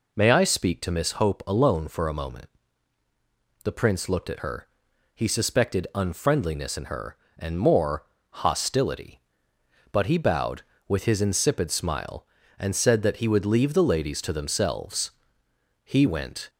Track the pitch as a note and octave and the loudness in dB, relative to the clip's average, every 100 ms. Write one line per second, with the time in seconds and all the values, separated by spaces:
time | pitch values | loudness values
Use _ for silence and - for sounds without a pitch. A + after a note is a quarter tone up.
0 | _ - G#2+ C#3+ F#3+ - F#2+ E2+ - E2+ | _ 2 4 6 4 0 0 -2 -2 -2
1 | D#2+ - G#2+ - - G2+ C#3 E2 D#2 - | -2 0 0 0 -2 2 4 2 -4 -4
2 | D#2+ D2+ C#2 A#1 - _ _ _ _ _ | -4 -4 -8 -10 -18 _ _ _ _ _
3 | _ _ _ _ _ _ G#2+ - A2+ F#2 | _ _ _ _ _ _ -6 2 2 2
4 | - F2+ - - C#2 A1+ - _ _ _ | -2 -2 -4 -8 -8 -8 -14 _ _ _
5 | _ _ A2 - G#2+ - A2+ F#2+ F2 - | _ _ -2 0 0 2 2 -2 -4 -4
6 | F2+ F2 C#3 D3 E2 D2+ C#2 - - B1+ | -4 0 0 2 0 -4 -6 -8 -8 -10
7 | G#1 - _ _ E2 E2+ B2+ C3 D2+ D2+ | -10 -16 _ _ -6 0 4 4 2 -4
8 | _ _ _ - - D2 - C3+ A2 C2 | _ _ _ -2 0 0 -2 -2 -2 -4
9 | - - _ _ _ _ _ _ _ G#2 | -12 -20 _ _ _ _ _ _ _ 0
10 | G2 F3 A#2+ D#2 B1 B1+ _ _ _ G2 | 2 2 2 0 -2 -6 _ _ _ 0
11 | - G2+ G2+ F#2+ - C#3 E2+ - E2+ C#2+ | 2 2 2 2 0 0 -4 -2 -2 -4
12 | G1+ - _ _ _ _ G2 F#2+ B2+ A2+ | -6 -14 _ _ _ _ -4 2 4 4
13 | G#2 - A2+ G#2 G2+ A2+ C#3+ D#3+ D#3+ E2 | 2 0 2 2 4 2 2 2 2 2
14 | D2 C#2+ - D#2 D2 - F#2+ G#1+ G1+ - | 0 -6 -6 -6 -4 -2 0 -2 -6 -8
15 | - _ _ _ _ _ _ _ _ C3+ | -8 _ _ _ _ _ _ _ _ 2
16 | C#3 D#2 C2 - - | 2 0 -6 -10 -14